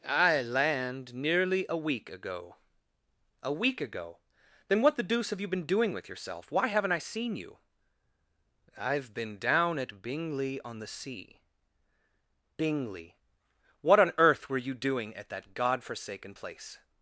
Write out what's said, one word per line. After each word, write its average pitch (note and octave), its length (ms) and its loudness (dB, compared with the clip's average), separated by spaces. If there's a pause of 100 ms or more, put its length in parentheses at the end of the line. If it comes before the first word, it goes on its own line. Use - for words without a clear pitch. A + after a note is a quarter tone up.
"I D3+ 380 4
land B2+ 720 0
nearly F3+ 560 2
a E3+ 80 0
week D3+ 320 -2
ago." F2+ 480 -8 (880)
"A C#3 80 -2
week A#3 300 0
ago! F2+ 380 -8 (480)
Then G#3 140 4
what D4 140 6
the A#3+ 80 -2
deuce A3+ 260 0
have F#3 120 -4
you G3+ 60 -4
been F3+ 180 -2
doing G3 280 2
with F#2 160 -8
yourself? F2+ 420 -10
Why F#3+ 160 2
haven't G3+ 240 0
I E3+ 80 2
seen A3+ 360 -6
you?" - 240 -12 (1160)
"I've B2 360 -4
been A2 240 -8
down D#3 400 2
at G#2 240 -6
Bingley C3+ 600 -4
on A2+ 180 -12
the G#2+ 80 -8
Sea." - 540 -14 (1160)
"Bingley! A#2+ 600 -4 (640)
What F#3 180 8
on F3+ 180 6
earth D#3+ 320 6
were C3+ 80 0
you B2+ 160 -2
doing A#2+ 420 -2
at G#2 140 -12
that G2 240 -8
God B2 300 2
forsaken G2+ 520 -10
place?" - 480 -12 (220)